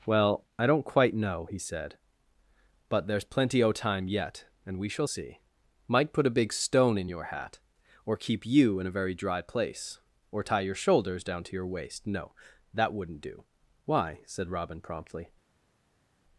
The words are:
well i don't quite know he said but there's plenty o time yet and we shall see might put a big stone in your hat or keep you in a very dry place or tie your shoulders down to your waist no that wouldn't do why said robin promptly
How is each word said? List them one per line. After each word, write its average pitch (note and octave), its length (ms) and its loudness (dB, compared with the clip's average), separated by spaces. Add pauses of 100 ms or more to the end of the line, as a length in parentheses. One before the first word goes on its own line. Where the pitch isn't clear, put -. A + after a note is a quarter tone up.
well G#2+ 400 4 (100)
i A2+ 80 0
don't D3 200 4
quite C3 280 4
know F#2+ 380 -2
he F#2+ 80 -8
said D2+ 400 -8 (880)
but G2 160 2
there's G#2 180 -2
plenty C3 380 2
o A2 100 6
time G2 360 -2
yet F#2+ 380 -4 (200)
and F#2+ 140 -8
we G#2 100 -4
shall D3 180 -2
see D#2+ 360 -8 (480)
might C3+ 240 2
put D3 120 2
a A#2+ 120 2
big A#2 160 2
stone B2+ 440 4
in F2+ 120 -2
your E2+ 180 -8
hat - 340 -10 (460)
or A2 100 0
keep A2 300 -2
you A2+ 340 6
in F#2 60 -4
a F#2 120 -4
very F#2 180 0
dry F2+ 260 -2
place - 580 -6 (320)
or G#2 120 -2
tie G#2 180 0
your F#2+ 160 -2
shoulders F#2+ 460 2
down F2 220 -4
to - 80 -12
your F#2 120 -4
waist F2+ 400 -8
no G2 300 -6 (400)
that G#2+ 180 2
wouldn't E2+ 300 -8
do - 220 -12 (420)
why F#2+ 400 0
said F2 240 -6
robin E2 320 -6
promptly E2 480 -10 (1080)